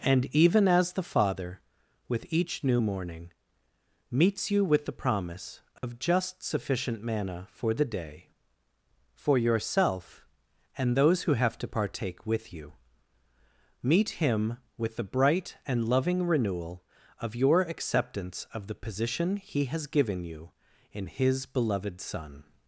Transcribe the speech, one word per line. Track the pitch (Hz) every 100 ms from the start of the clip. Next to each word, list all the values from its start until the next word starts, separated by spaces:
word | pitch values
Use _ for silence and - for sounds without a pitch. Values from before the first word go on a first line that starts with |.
And | 135 135 131
even | 151 165 214 196
as | 180 180
the | -
Father, | 175 127 101 92 90 90 _ _ _ _ _
with | 120 -
each | 160 175 -
new | 139 123
morning, | 110 95 90 82 85 _ _ _ _ _ _ _ _
meets | 123 185 196 -
you | 202
with | 190 147
the | 147
promise | 127 135 104 87 87 - - _
of | - 120 120
just | - 180 - -
sufficient | - 143 - 123 - 113
manna | 117 107 98 90 92
for | - 113
the | 113
day | 139 101 80 78 _ _ _ _ _ _ _ _ _
for | _ - 131
yourself | 117 113 - - 165 92 - - _ _ _ _ _ -
and | 123 123
those | 147 180
who | -
have | 120 123 -
to | 107
partake | 113 104 - 98 -
with | 107 113 -
you, | 85 71 - _ _ _ _ _ _ _ _ _ _
meet | 123 175 214
Him | - 151 110 107 123 _ -
with | 113
the | -
bright | 101 131 135 175 - - -
and | 120 113
loving | 127 147 180
renewal | 175 156 104 90 82 87 _ _ _ _
of | 113
your | 120 131 170
acceptance | 170 165 - 127 123 104 90 - -
of | 107 98
the |
position | 104 - 95 117 - 175
He | 202 - 143
has | 131 160 147
given | 147 117 92
you | 87 78 82 _ _ _ _
in | 107 95
His | - 131 131
beloved | - 131 117 101 98 90
Son. | - 90 76 71 - _